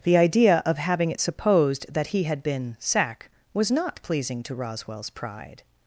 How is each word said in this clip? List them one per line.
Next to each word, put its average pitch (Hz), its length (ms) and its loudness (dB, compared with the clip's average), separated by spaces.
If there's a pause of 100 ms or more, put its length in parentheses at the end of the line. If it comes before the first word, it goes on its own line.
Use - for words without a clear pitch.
The 175 140 4
idea 175 460 6
of 156 140 0
having 170 320 0
it - 120 -6
supposed 160 720 0
that 151 160 -2
he 196 160 0
had 147 200 -4
been 131 360 -4
"sack" 123 500 -4 (240)
was 208 180 0
not 320 320 -2
pleasing 127 400 -4
to 131 120 -10
Roswell's 113 540 -10
pride. 104 540 -12 (220)